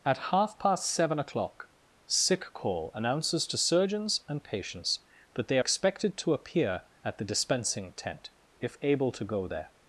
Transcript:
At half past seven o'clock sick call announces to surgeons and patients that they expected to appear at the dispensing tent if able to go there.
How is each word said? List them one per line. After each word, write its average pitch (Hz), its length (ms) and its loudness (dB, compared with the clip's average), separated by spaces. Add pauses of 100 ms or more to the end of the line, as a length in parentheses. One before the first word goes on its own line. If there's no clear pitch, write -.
At - 280 0
half 208 260 2
past 196 300 2
seven 156 320 2
o'clock - 500 -4 (380)
sick - 460 2
call 87 420 -2
announces 139 520 0
to - 100 -4
surgeons 196 680 2
and 147 160 -4
patients - 580 -4 (340)
that 120 120 -2
they 135 120 4
expected - 600 2
to 165 160 2
appear 104 480 0 (220)
at 107 140 -4
the 117 60 -4
dispensing 104 720 -2
tent - 360 -10 (300)
if - 220 -6
able 139 280 2
to - 140 -8
go 101 240 -2
there. 82 220 -6 (180)